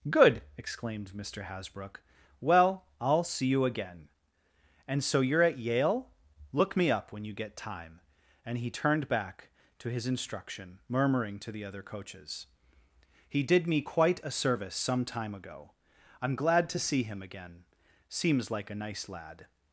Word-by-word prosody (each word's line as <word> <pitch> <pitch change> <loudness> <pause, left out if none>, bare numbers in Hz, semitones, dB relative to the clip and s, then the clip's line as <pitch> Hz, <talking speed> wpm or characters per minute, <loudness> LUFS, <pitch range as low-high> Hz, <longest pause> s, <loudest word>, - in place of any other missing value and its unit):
"Good!" - - +8 0.2
exclaimed 105 -4 -7
Mister 105 0 -9
Hasbrook. 95 +1 -11 0.4
"Well, 180 +6 +6
I'll 155 +5 +4
see 170 -6 -2
you 135 0 +4
again. 90 - -5 0.8
And 140 +1 -1
so 140 0 +3
you're 150 +6 +5
at 165 -6 +3
Yale? 120 - +1 0.4
Look 195 - +2
me 180 -3 +4
up - - 0
when 105 0 -10
you 105 0 -8
get 105 0 -8
time," 85 -5 -11 0.4
and 115 +1 -5
he 120 0 -5
turned 150 -1 +1
back 110 -7 -3 0.3
to - - -7
his 120 0 -4
instruction, 105 -7 -6
murmuring 125 -5 +1
to 110 - -9
the 110 -1 -9
other 100 -1 -10
coaches: 100 -1 -10 0.8
"He 140 0 +1
did 175 +4 +5
me 155 -4 +2
quite 165 +5 +3
a 150 - -6
service 120 - 0
some 125 -1 +1
time 110 -4 -6
ago. 95 - -16 0.5
I'm 125 0 -1
glad 165 +4 +4
to 175 - -3
see 140 -6 +1
him 105 -4 -9
again. 90 -2 -15 0.4
Seems 135 - +1
like 105 -2 -5
a 105 - -7
nice 105 -1 -7
lad." - - -13
120 Hz, 160 wpm, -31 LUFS, 100-140 Hz, 0.8 s, Good